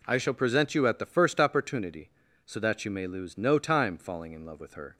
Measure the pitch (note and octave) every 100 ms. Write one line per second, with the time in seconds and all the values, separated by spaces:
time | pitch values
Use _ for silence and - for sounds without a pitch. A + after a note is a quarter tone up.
0 | - B2+ C#3+ B2 B2+ C3 C#3+ D#3 B2+ -
1 | - - F3 - D3 C#3+ - C3 F#2 D#2
2 | D2+ _ _ _ - A2 A2 G#2 G#2+ G2
3 | F#2 F#2 F2+ F#2+ A#2+ D3 - D#3 A#2 E2
4 | - E2+ E2 D#2+ D#2+ D#2 D#2 - C#2+